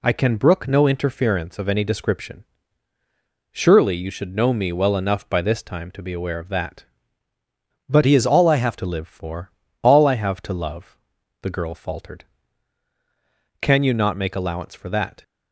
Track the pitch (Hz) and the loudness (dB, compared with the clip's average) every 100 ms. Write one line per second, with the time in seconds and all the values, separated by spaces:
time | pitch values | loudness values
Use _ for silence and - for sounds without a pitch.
0 | 123 117 131 110 143 185 127 139 147 135 | -2 0 0 4 4 2 2 2 2 2
1 | 143 - 120 95 82 - 95 101 104 107 | -4 0 0 0 -4 -6 -2 -2 -2 -2
2 | - 95 - - - _ _ _ _ _ | -2 -4 -6 -18 -20 _ _ _ _ _
3 | _ _ _ _ _ - - 202 113 87 | _ _ _ _ _ -2 4 6 4 -2
4 | 92 - 92 95 123 120 92 87 101 98 | -6 -8 -8 0 0 0 -2 0 0 0
5 | 98 104 - 87 90 110 - 90 87 - | -2 -4 -2 -2 0 -4 -6 -10 -10 -12
6 | 90 87 87 82 92 95 85 - _ _ | -10 -6 -6 -8 -6 -6 -6 -12 _ _
7 | _ _ _ _ _ _ _ _ - 143 | _ _ _ _ _ _ _ _ 0 2
8 | 143 139 117 151 175 143 120 - 92 82 | 6 4 4 4 4 2 0 -4 -6 -6
9 | 80 _ 80 82 92 _ _ _ 123 147 | -8 _ -10 -10 -12 _ _ _ 4 6
10 | 147 123 104 92 - 90 80 82 - _ | 4 0 -2 -4 -6 -6 -6 -8 -16 _
11 | _ _ _ _ 98 92 82 82 - 80 | _ _ _ _ -8 -6 -6 -8 -10 -10
12 | - 78 - _ _ _ _ _ _ _ | -12 -20 -20 _ _ _ _ _ _ _
13 | _ _ _ _ _ _ - 139 139 117 | _ _ _ _ _ _ 0 2 2 2
14 | 104 90 95 95 90 87 - - 90 104 | 0 0 -4 -2 -4 -6 -8 -14 -6 -4
15 | 95 - _ _ _ | -6 -10 _ _ _